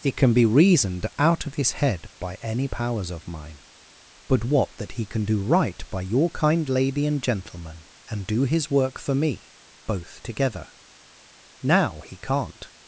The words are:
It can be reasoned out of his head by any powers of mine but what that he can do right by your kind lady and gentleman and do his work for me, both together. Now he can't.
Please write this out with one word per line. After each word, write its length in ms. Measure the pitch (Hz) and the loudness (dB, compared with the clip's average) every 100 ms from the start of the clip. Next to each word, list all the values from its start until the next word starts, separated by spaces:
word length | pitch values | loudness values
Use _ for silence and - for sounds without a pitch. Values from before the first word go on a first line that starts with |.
It 160 | 139 - | -2 4
can 160 | 127 | 4
be 120 | 117 | 6
reasoned 600 | 113 117 196 175 98 90 92 - | 6 6 6 6 2 -4 -6 0
out 300 | 151 165 147 | 2 2 -4
of 80 | |
his 180 | 143 131 | -2 -4
head 360 | - 139 92 - - | 0 0 0 -8 -10
by 160 | 90 92 | -10 -6
any 260 | 113 113 | -4 -2
powers 460 | 135 - 120 113 87 | -2 -2 -2 -2 -4
of 160 | 85 - | -6 -8
mine 360 | 82 78 76 - - - - - - - | -10 -10 -16 -20 -20 -20 -20 -20 -20 0
but 160 | 131 | 0
what 320 | 120 143 98 - | 2 0 0 -4
that 160 | 101 | -10
he 140 | - 107 | -6 -4
can 180 | 110 | -2
do 160 | 104 107 | 0 0
right 440 | 98 175 127 - - | 2 2 0 -4 -8
by 120 | 95 | -6
your 280 | 92 117 170 | -2 0 0
kind 380 | - 151 165 139 | 0 0 2 0
lady 380 | 131 135 135 147 | 0 0 0 -2
and 160 | 147 | 0
gentleman 680 | 127 104 - 87 82 80 - - - | 0 -2 -6 -12 -12 -14 -20 -20 -8
and 180 | 107 95 | -6 -2
do 160 | 110 | 0
his 280 | 131 165 156 | 2 0 2
work 280 | 139 131 - | 2 2 -2
for 160 | - | -2
me, 380 | 135 156 107 - - - - - | 0 0 -2 -12 -20 -20 -10 -4
both 380 | 98 85 - | -4 -6 -14
together. 500 | - 107 135 95 - - - - - - - - - - | -10 -2 -2 -2 -14 -20 -20 -20 -20 -20 -20 -20 -20 -6
Now 400 | 127 185 131 78 | 2 2 2 -4
he 140 | - 92 | -14 -12
can't. 520 | - 139 92 - - - | -2 -2 -2 -10 -20 -20